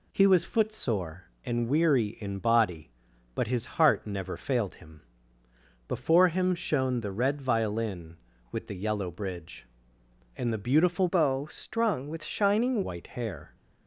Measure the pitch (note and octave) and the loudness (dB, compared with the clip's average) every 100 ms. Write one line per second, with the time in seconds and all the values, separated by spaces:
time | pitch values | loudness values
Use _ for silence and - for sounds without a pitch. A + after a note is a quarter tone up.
0 | _ - G3 F#3 - A3+ G#3+ - - G#2 | _ 2 4 4 2 0 0 -2 -2 0
1 | E2+ D#2+ - _ - A#2+ A#2 D3+ E3 C3+ | -2 -8 -18 _ -4 -2 0 2 4 4
2 | G#2+ - G2+ G2 A#2 A#2 G2+ D#2+ - _ | 2 -4 -4 -2 2 4 2 -2 -14 _
3 | _ _ _ - A#2+ A#2+ - - D#3 G#2+ | _ _ _ -4 -2 -2 -4 2 2 2
4 | G#2+ G2 F#2 F2+ - B2+ G2 - D#2+ D#2 | -4 -6 -4 -6 -2 0 -2 -6 -16 -16
5 | _ _ _ _ _ _ _ _ - B2 | _ _ _ _ _ _ _ _ -8 -6
6 | - E3 F3+ E3+ F#3 F3+ - C#3+ C3 B2 | 4 4 6 2 0 -2 0 0 2 0
7 | A2 G2 C3 C#3+ C3 A2+ G#2+ A2 A2+ F#2 | -2 0 -2 0 0 0 0 0 -2 -4
8 | E2 E2+ _ _ _ A#2 - F#2+ G#2 G#2+ | -10 -16 _ _ _ -8 -6 -4 -2 0
9 | F#2 E2 G2+ F2+ E2 - - _ _ _ | -2 -4 -4 -4 -10 -18 -20 _ _ _
10 | _ _ _ - B2 A2 G2 C#3+ E3+ - | _ _ _ -4 -2 -2 2 2 2 0
11 | F3+ F#3 D3 C3+ D3+ - - A3+ A3+ C#3 | 0 2 2 0 -6 -10 -8 -2 0 -2
12 | C#3+ D#3+ - - G3+ G#3 B3 A#3+ F#2 F2 | -6 -8 -8 0 2 2 2 0 -2 -6
13 | - - A2+ D#2 D2+ _ _ _ | -8 -4 -4 -4 -12 _ _ _